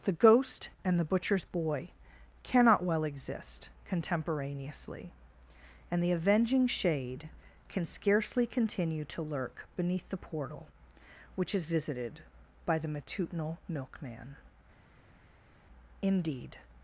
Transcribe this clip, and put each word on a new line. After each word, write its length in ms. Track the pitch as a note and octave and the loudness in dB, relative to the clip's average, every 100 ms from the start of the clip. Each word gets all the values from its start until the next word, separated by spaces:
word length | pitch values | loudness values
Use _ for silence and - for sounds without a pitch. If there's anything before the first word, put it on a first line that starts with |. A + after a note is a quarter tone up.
The 80 | - | -2
ghost 580 | E3 A3 A#3 C4 - - - | 6 8 8 4 -10 -12 -6
and 160 | F#3 F3 | 0 0
the 60 | |
butcher's 400 | D#3+ F#3 - F#3+ | 2 0 2 0
boy 440 | - F3+ D#3+ C#3+ E3+ - - - - - | 0 -4 -2 -2 -6 -16 -20 -20 -20 -20
cannot 420 | - B3 A#3+ G#3 | 2 6 8 6
well 200 | F3+ D#3+ | 4 0
exist 680 | D#3 C#3+ - - - - - - | 0 -4 -8 -8 -8 -12 -14 -16
contemporaneously; 1300 | - F3 - E3 D#3 D3+ C#3 C#3 C#3 - - D3+ F3 - - - - - - - - | -4 -4 -2 -2 -2 -4 -4 -8 -10 -10 -10 -12 -14 -18 -20 -20 -20 -20 -20 -20 -4
and 100 | F3 | 0
the 100 | F3 | 2
avenging 540 | E3+ F3 G#3 A#3 C4 | 2 4 4 4 4
shade 640 | B3 - F#3 D3 B2 C3 - - - - - | 2 2 0 0 -4 -8 -12 -18 -20 -20 -8
can 160 | - | -4
scarcely 640 | E3+ - G3+ G#3 G#3 B3 A#3+ | -4 0 2 2 2 0 0
continue 580 | - A3+ - E3 D#3 | 0 0 0 -2 -2
to 160 | D3 - | -6 -6
lurk 460 | D#3 C#3+ B2+ - - - | -4 -4 -6 -10 -12 -4
beneath 320 | F3 F3+ - | -2 -2 -4
the 80 | F3+ | -10
portal 520 | - D#3 C3 D3+ D3+ _ - - - - - | -6 -6 -6 -10 -16 _ -20 -20 -20 -20 -12
which 180 | - F3+ | -4 0
is 120 | G3 | 0
visited 560 | D#3 E3 D3 B2 A#2+ D3 - - - - | 0 0 0 -4 -6 -10 -20 -20 -20 -8
by 140 | - D#3+ | 0 0
the 80 | D3+ | 0
matutinal 720 | D3+ - - E3+ E3+ D#3 E3+ - | -4 -4 -4 -2 -2 -6 -8 -6
milkman. 680 | D#3 C3+ - C3 A#2 C#3+ C#3 - - - - - - - - - - - - - - - - | -6 -6 -10 -12 -12 -14 -18 -20 -20 -20 -20 -20 -20 -20 -20 -20 -20 -20 -20 -20 -20 -20 -4
Indeed 560 | G3 F#3+ D#3+ C3 C3 - - - | 0 2 0 -4 -10 -16 -20 -20